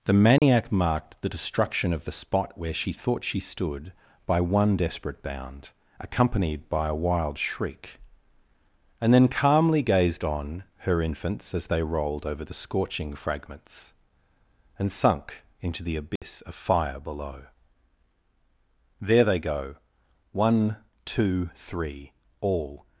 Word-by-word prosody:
The 100 - +3
maniac 120 +4 +7
marked 80 -5 -1
the - - -2
destruction 85 - +1
of 80 - -6
the - - -6
spot - - -1
where 80 -1 -5
she - - -1
thought - - -2
she - - 0
stood 75 +6 -4 0.3
by 85 - +2
one 100 +3 +3
desperate 85 -3 -3
bound, 70 0 -10 0.3
accompanied 95 -12 0
by 80 -2 0
a 75 - -2
wild 80 -3 -1
shriek, - - -5 1.0
and 115 +1 +5
then 125 0 +9
calmly 150 +4 +4
gazed 90 -7 +3
on 75 +4 -4 0.2
her 85 -3 +2
infants 80 -3 -4
as - - -1
they 80 0 0
rolled 75 -2 -3
over 75 -1 -5
the - - -11
scorching 75 -1 -1
fragments, 70 - -7 0.9
and 100 0 0
sunk 95 - +2 0.2
into 85 -1 -4
the 85 -2 -3
abyss 75 -1 -6
of - - -14
fire 80 -7 0
below." 70 -2 -10 1.6
There 115 +4 +6
they 105 -5 +3
go, 75 -4 -5 0.6
one, 110 +1 +3 0.3
two, 90 -6 0
three, 70 -4 -8 0.3
all 75 -8 -3
85 Hz, 135 wpm, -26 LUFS, 75-100 Hz, 1.6 s, then